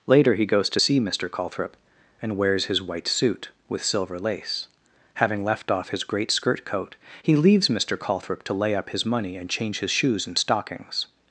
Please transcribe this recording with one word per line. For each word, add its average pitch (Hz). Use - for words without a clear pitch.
Later 131
he 104
goes 101
to -
see 139
Mister 92
Calthrop, 90
and 107
wears 98
his 92
white 87
suit -
with -
silver 90
lace, 95
having 104
left 107
off 92
his -
great 104
skirt -
coat. -
He 160
leaves 185
Mister 101
Calthrop -
to 101
lay 104
up 95
his 104
money 107
and 90
change 107
his 95
shoes 113
and 87
stockings. -